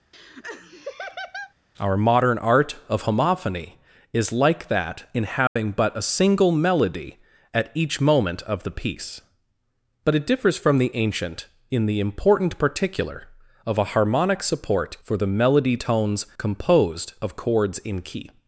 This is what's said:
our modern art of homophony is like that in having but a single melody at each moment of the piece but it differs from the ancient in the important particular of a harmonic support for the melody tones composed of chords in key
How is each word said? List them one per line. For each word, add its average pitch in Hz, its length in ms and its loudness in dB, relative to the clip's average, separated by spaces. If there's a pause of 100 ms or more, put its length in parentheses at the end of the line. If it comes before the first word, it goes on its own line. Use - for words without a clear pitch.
(1800)
our 98 200 -2
modern 120 400 2
art 127 360 2 (140)
of 110 140 -2
homophony 110 720 -2 (400)
is 113 180 0
like 139 360 2
that 87 440 -4
in 117 120 0
having 113 480 -2
but 107 220 0
a 107 60 -6
single 190 500 2
melody 151 680 0 (340)
at 113 220 -2
each 156 260 -2
moment 135 420 2
of 104 200 -4
the 98 80 -4
piece - 500 -8 (840)
but 151 120 2
it 147 120 0
differs 233 300 2
from 143 220 2
the 127 160 2
ancient 101 540 -4 (220)
in 117 140 0
the 104 160 0
important 175 580 2
particular 139 680 -4 (380)
of 110 100 -2
a 101 160 0
harmonic 139 500 2
support 98 600 -2
for 107 160 -4
the 101 80 0
melody 123 500 2
tones 107 520 -2 (120)
composed 101 840 0
of 101 160 -6
chords 107 440 0
in 98 220 -6
key - 280 -14 (180)